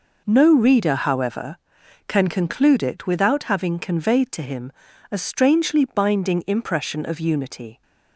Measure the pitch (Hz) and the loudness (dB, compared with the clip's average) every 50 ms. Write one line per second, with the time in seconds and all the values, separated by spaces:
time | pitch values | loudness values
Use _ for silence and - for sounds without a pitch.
0 | _ _ _ _ _ 208 214 254 294 330 320 262 214 254 269 240 175 160 139 127 | _ _ _ _ _ 2 4 6 6 6 6 6 6 4 4 4 4 2 0 0
1 | - 151 135 131 131 120 - - - 135 175 _ _ _ _ _ _ _ _ _ | 0 -2 -2 0 -2 -4 -6 -8 -10 -10 -14 _ _ _ _ _ _ _ _ _
2 | _ - - 208 185 185 - 196 175 165 - - 269 294 285 208 143 127 - - | _ -2 0 0 0 2 0 -2 -4 -4 -2 2 4 4 4 4 0 -4 -6 -6
3 | - 185 180 170 196 214 277 285 - - 214 180 190 175 170 175 - - 175 165 | -4 -4 -2 0 0 0 0 -2 -2 -4 -4 -2 -2 -4 -4 -4 -4 -4 -4 -2
4 | 151 220 233 262 254 _ - - 139 127 139 123 120 131 _ _ _ _ _ _ | 0 0 0 0 0 _ -6 -10 -8 -8 -8 -8 -10 -12 _ _ _ _ _ _
5 | _ _ - 190 - - - - 254 269 311 339 311 - - 302 269 - _ 208 | _ _ -8 -8 -8 -8 -2 2 2 4 4 2 0 0 0 0 0 0 _ 0
6 | 202 208 208 196 180 190 175 180 - - 202 226 - - 185 151 - - - 151 | 0 2 0 0 0 0 -2 -2 -2 -2 -4 -4 -2 -4 -6 -4 -4 -6 -8 -6
7 | 147 - 151 156 160 165 160 147 135 123 - - 120 110 110 _ _ _ _ _ | -6 -6 -6 -4 -2 -2 -2 -2 -4 -8 -10 -14 -14 -16 -16 _ _ _ _ _
8 | _ _ _ | _ _ _